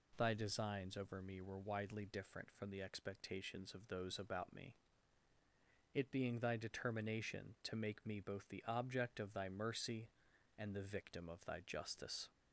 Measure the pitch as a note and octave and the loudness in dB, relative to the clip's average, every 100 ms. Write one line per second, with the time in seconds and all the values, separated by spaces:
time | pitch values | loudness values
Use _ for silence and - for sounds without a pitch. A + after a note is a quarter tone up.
0 | _ - A#2 A2 G#2+ - G#2+ G2+ F#2 G2+ | _ 4 6 6 4 4 2 2 0 -2
1 | G2 G2 F#2+ F#2+ F#2+ F#2+ G2+ G2+ G2+ G#2+ | -2 -2 -4 -4 -4 -4 2 2 2 0
2 | G2+ G2+ - F#2+ - - G#2 G2 F#2+ - | 0 -2 -2 -6 -8 -4 -2 -2 -2 -2
3 | - F#2+ - G2 - F#2+ F#2+ F#2+ G#2+ F#2 | -4 -4 -4 -2 -2 -6 -6 -10 -4 -2
4 | F#2 - G2 F#2 - G2 F#2 - _ _ | 0 -2 0 -2 -2 -6 -10 -12 _ _
5 | _ _ _ - _ _ - - _ C#3+ | _ _ _ -20 _ _ -20 -20 _ 0
6 | B2+ C3+ B2+ A#2+ A#2 A#2 A2+ - B2 A2 | 2 4 4 4 4 2 0 0 2 2
7 | A2 A2 G#2+ G2+ G2+ G#2 - A2+ G#2+ G#2 | 2 2 0 -4 -6 -8 -2 0 0 0
8 | A2 G#2 G2 G2+ - G2 - A#2 B2+ B2+ | -4 -2 -2 -4 -2 -4 2 2 4 2
9 | B2 - G2+ G#2 F#2+ F#2+ A2 A2+ - A2+ | 2 0 -2 0 0 2 0 2 0 -2
10 | A2 - - - - - G#2+ G2+ G2 G2 | -4 -16 -20 -20 -20 -4 -2 0 0 -2
11 | - F2 E2+ F2 - D#2+ - D2+ - - | -2 -6 -6 -6 -4 -4 -2 -2 -2 -4
12 | - - - _ _ | -4 -4 -4 _ _